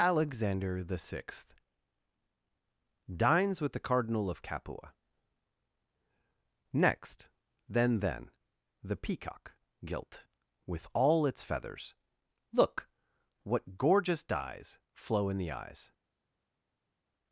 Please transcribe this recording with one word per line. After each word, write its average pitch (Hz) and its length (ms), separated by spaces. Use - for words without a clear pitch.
Alexander 110 800
the 87 140
Sixth - 560
Dines 156 560
with 147 120
the - 60
Cardinal 113 520
of 85 100
Capua - 540
Next, - 560
then 120 300
then, 65 320
the 98 140
peacock, - 540
gilt - 400
With 87 300
all 147 320
its - 160
feathers. 55 500
Look, - 380
what 101 340
gorgeous 175 460
dyes 65 560
Flow 104 360
in 98 80
the 87 120
eyes! - 400